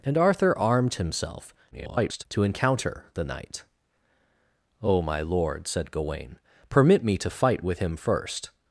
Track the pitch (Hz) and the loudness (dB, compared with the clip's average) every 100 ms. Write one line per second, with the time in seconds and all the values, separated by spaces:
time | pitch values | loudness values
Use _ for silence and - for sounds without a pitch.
0 | 139 156 185 190 190 - 107 123 123 - | 0 4 4 4 2 2 4 4 2 0
1 | 85 - - - - _ _ - - - | -4 -4 -6 -10 -18 _ _ -14 -6 -2
2 | 104 - - - 101 95 131 131 - - | -2 -4 -6 0 0 2 0 0 -4 -8
3 | - - 73 65 - - - _ _ _ | -12 -8 -6 -8 -10 -16 -16 _ _ _
4 | _ _ _ _ _ _ _ _ 101 92 | _ _ _ _ _ _ _ _ 2 2
5 | 80 78 78 90 80 73 82 90 78 80 | 2 -2 0 0 0 -4 -6 -6 -4 -6
6 | 73 71 67 - _ _ _ 143 139 196 | -6 -8 -12 -18 _ _ _ 6 6 6
7 | 113 92 104 - 131 107 90 90 90 85 | 2 0 -2 0 0 2 -2 -2 -4 -2
8 | - 98 - - - _ _ | -2 -2 -2 -12 -14 _ _